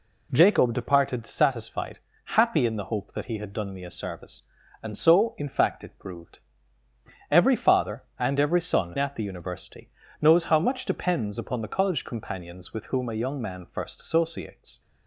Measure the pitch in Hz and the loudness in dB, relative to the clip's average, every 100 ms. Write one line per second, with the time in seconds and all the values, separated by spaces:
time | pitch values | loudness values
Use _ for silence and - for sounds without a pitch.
0 | _ _ _ 127 190 196 127 117 - 143 | _ _ _ 6 6 6 2 2 2 2
1 | 135 123 113 - 147 123 - - 92 - | 2 -4 -6 0 0 2 -6 -6 -8 -10
2 | _ _ - - 233 170 120 110 - 107 | _ _ -2 0 2 2 0 0 -4 -4
3 | - - 104 107 104 107 101 95 90 - | -4 -8 -6 -6 -4 -6 -6 -6 -8 -6
4 | 92 82 - - _ _ _ - 110 107 | -6 -8 -10 -12 _ _ _ -12 -6 2
5 | 165 175 226 - 147 - 110 - - _ | 6 6 4 -2 -4 0 0 0 -16 _
6 | 95 87 85 - _ _ _ _ _ _ | -10 -10 -12 -20 _ _ _ _ _ _
7 | - _ _ 156 208 254 - 101 87 - | -20 _ _ 4 4 2 4 4 2 -8
8 | _ _ 127 139 147 175 - 131 85 135 | _ _ 0 2 2 2 2 0 0 -4
9 | 139 - 101 90 90 87 - - - _ | -4 -4 -6 -4 -6 -6 -8 -14 -18 _
10 | - - 151 170 - 156 196 269 - - | -20 2 4 4 4 2 2 -2 -4 -2
11 | - 170 104 101 98 120 110 - 196 165 | -2 0 -2 -4 -4 -4 -2 0 0 -2
12 | - 117 - 95 85 90 87 110 - 131 | -4 -8 -6 -8 -6 -10 -8 -8 -2 -2
13 | 123 110 123 143 107 92 92 - 90 - | -2 -2 -2 -2 -4 -6 -6 -6 -6 -6
14 | - 165 165 - 82 - - - _ _ | 0 2 2 -2 -6 -12 -14 -14 _ _